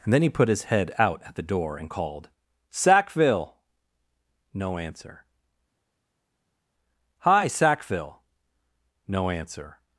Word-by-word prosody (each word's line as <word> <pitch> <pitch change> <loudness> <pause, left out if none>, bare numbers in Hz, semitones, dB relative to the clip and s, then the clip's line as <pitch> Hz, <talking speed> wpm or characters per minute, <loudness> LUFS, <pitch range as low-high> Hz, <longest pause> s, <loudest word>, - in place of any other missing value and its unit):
and 110 - 0
Then 140 - +6
he 165 - +3
put 125 -5 +2
his 110 -2 0
head - - -1
out - - +2
at - - -19
the - - -8
door 80 -4 -4
and 80 +2 -13
called: 75 -2 -8 0.4
"Sackville!" 190 -4 +3 1.0
No 95 -2 -6
answer. 80 -2 -13 1.9
"Hi 205 -1 +5
Sackville!" 125 - -1 0.8
No 95 -2 -2
answer. 85 -3 -10
95 Hz, 115 wpm, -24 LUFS, -, 1.9 s, Then